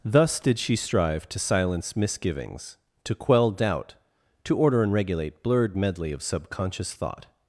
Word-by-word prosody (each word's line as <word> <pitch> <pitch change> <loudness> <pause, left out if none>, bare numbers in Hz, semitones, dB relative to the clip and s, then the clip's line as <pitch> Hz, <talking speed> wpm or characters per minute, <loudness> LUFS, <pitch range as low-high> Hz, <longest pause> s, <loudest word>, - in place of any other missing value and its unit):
Thus 150 +8 +5
did 125 -4 +2
she 120 0 +1
strive 80 -7 0
to - - -7
silence 90 -3 0
misgivings, 105 -1 -4 0.3
to - - -3
quell 120 -4 +5
doubt, 95 - -2 0.5
to - - +1
order 145 -6 +5
and 105 -2 +2
regulate 80 -7 -2
blurred 120 -5 +2
medley 90 -5 -2
of 70 -3 -8
subconscious 95 0 -5
thought. - - -8
100 Hz, 150 wpm, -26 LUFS, 90-120 Hz, 0.5 s, Thus